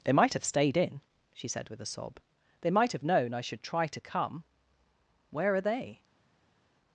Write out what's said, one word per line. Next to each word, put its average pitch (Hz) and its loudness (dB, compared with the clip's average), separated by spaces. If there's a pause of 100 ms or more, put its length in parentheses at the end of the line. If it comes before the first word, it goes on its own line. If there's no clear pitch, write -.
"They 131 4
MIGHT 196 6
have - -2
stayed 143 2
in," 147 0 (300)
she - -12
said 120 -8
with 110 -12
a 113 -12
sob. - -10 (420)
"They 170 0
might 220 4
have 143 -6
known 143 2
I 123 -4
should - -10
try 165 -2
to 123 -10
come. 160 -4 (840)
Where 190 0
are 190 2
they?" 208 -4 (960)